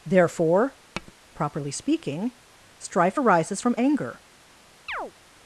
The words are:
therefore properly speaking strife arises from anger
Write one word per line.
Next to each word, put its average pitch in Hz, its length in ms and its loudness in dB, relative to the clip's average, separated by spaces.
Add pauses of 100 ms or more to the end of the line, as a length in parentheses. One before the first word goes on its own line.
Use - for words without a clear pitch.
therefore 180 680 2 (600)
properly 147 360 -6
speaking 233 600 -4 (460)
strife 190 400 0
arises 196 440 2
from 156 200 0
anger 240 440 -2 (1200)